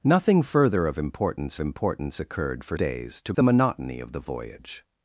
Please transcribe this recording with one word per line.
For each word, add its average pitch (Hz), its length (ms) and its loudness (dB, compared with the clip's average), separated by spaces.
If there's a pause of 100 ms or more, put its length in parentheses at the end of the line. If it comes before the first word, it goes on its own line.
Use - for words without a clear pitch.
Nothing 180 380 6
further 113 460 4
of 73 100 -2
importance 76 640 -4
importance 76 600 -4
occurred 69 440 -6
for 95 140 -6
days 62 480 -6
to - 100 -6
the 131 100 4
monotony 123 580 2
of 60 140 -12
the 69 80 -6
voyage. - 640 -12 (200)